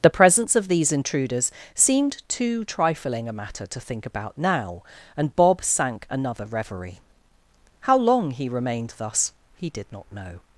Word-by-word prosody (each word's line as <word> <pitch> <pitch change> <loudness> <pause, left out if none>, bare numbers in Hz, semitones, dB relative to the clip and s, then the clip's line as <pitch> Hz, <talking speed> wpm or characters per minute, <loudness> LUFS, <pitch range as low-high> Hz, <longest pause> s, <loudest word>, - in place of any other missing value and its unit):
The 165 - +9
presence 185 +8 +6
of 210 -5 +1
these 165 -4 +3
intruders 130 -4 -1 0.2
seemed 275 +1 +4
too 235 -2 -2
trifling 150 - -2
a 115 - -8
matter 105 -1 -11
to 125 - -10
think 115 -3 -10
about 110 +1 -10
now, 145 - -2 0.3
and 150 -2 -3
Bob 180 +1 +5
sank 120 -6 0
another 125 -6 -5
reverie. 100 -5 -9 0.8
How 265 0 +5
long 240 - +2
he 130 +1 -7
remained 120 -2 -5
thus, 110 0 0 0.2
he 175 -3 -8
did 105 -9 -12
not 100 -1 -16
know. 95 -3 -14
130 Hz, 160 wpm, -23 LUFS, 110-180 Hz, 0.8 s, The